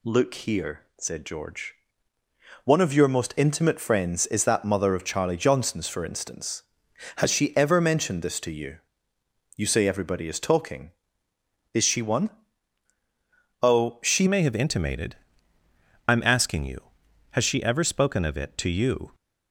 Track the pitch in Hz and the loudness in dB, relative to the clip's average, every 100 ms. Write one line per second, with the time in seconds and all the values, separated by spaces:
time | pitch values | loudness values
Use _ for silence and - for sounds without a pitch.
0 | 113 117 123 - - 101 78 76 _ _ | 2 2 2 -4 -2 -2 -2 -10 _ _
1 | - 82 76 80 82 - - _ _ _ | -8 -8 -8 -10 -10 -12 -14 _ _ _
2 | _ _ _ _ - - - 156 175 139 | _ _ _ _ -20 -8 4 4 6 6
3 | 143 131 120 - 147 143 165 - - 107 | 6 4 0 2 2 4 0 0 0 2
4 | 87 87 - 107 - 113 104 101 98 92 | 2 -2 -2 0 2 0 2 2 2 0
5 | - 98 90 90 135 139 - 85 80 - | -2 -2 -2 0 2 2 0 -6 -8 -8
6 | 82 - - - - - _ _ _ _ | -8 -8 -10 -10 -10 -12 _ _ _ _
7 | - - - - 143 131 147 180 165 160 | -16 -2 0 2 2 2 4 4 4 0
8 | - 90 82 - - 76 69 80 _ _ | -2 -4 -4 -6 -8 -8 -10 -12 _ _
9 | _ _ _ _ _ - 104 117 98 95 | _ _ _ _ _ -6 0 2 2 0
10 | 87 90 82 - - 160 - 67 80 _ | -4 -6 -6 -8 0 0 0 -14 -14 _
11 | _ _ _ _ _ _ _ 117 - - | _ _ _ _ _ _ _ -2 0 -2
12 | 110 117 214 _ _ _ _ _ _ _ | -2 -2 -2 _ _ _ _ _ _ _
13 | _ _ _ _ _ _ 123 120 117 117 | _ _ _ _ _ _ 2 4 2 -4
14 | - - 190 196 151 113 151 - 76 64 | -2 2 2 2 0 0 -2 -2 -4 -4
15 | 57 - _ _ _ _ _ _ _ _ | -8 -12 _ _ _ _ _ _ _ _
16 | - 120 - 123 - 80 67 65 _ _ | 0 2 4 2 0 -2 -6 -10 _ _
17 | _ _ _ - - 135 113 127 165 - | _ _ _ -2 0 -2 -2 -2 -2 0
18 | 143 104 80 71 71 - 92 87 127 101 | 0 0 -2 -4 -8 -4 -4 0 -2 -4
19 | - _ _ _ _ | -8 _ _ _ _